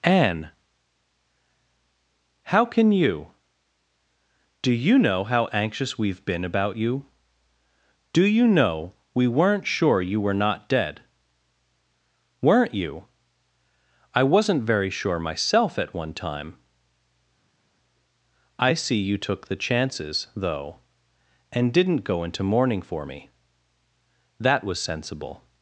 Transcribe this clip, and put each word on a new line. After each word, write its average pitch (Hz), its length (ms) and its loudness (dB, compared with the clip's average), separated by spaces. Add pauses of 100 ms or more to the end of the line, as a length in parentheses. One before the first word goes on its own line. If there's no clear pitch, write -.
'Anne! 98 460 2 (1900)
How 220 220 2
can 226 260 4
you? 113 400 0 (1300)
Do 127 80 2
you 135 260 2
know 101 260 2
how 117 240 0
anxious 110 520 -4
we've 101 260 -2
been 90 180 -2
about 98 320 -2
you? 117 300 -4 (1040)
Do 175 140 4
you 220 220 4
know 92 460 2 (200)
we 123 140 2
weren't 180 400 2
sure 123 340 2
you 95 180 -2
were 101 140 0
not 104 340 -2
dead?' 98 340 -2 (1400)
'Weren't 214 320 4
you? 80 320 -6 (1080)
I 127 80 4
wasn't 170 400 2
very 104 260 0
sure 87 300 -2
myself 151 580 -2
at - 160 -6
one 80 220 -8
time. 76 420 -10 (2000)
I 127 160 2
see 113 260 -2
you 98 160 0
took - 300 -6
the 92 100 -6
chances, 120 800 -4
though, 78 460 -6 (680)
and 123 220 0
didn't 175 380 0
go 85 120 -2
into 85 200 -6
mourning 107 400 0
for 76 240 -8
me. 69 260 -14 (1120)
That 127 240 0
was 92 160 -6
sensible.' 80 680 -10 (140)